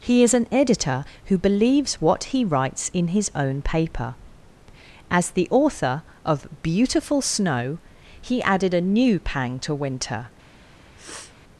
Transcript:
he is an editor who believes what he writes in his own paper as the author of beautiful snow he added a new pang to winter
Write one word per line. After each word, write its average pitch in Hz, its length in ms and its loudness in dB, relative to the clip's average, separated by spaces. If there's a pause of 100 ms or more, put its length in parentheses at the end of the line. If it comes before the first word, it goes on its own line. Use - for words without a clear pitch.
he 240 220 4
is 233 100 4
an 240 180 2
editor 208 540 0 (200)
who 196 120 2
believes 214 640 2
what 165 240 2 (100)
he 254 80 2
writes 135 500 -2
in 175 140 0
his 202 280 0
own 139 260 -2
paper 139 540 -2 (920)
as 175 220 0
the - 200 0
author 160 520 0 (200)
of 147 240 -2 (140)
beautiful 254 580 0
snow 151 600 -2 (420)
he 247 200 -2
added 185 320 0
a 175 80 2
new 208 380 4
pang 127 400 -4
to 156 140 -6
winter 131 580 -6 (1300)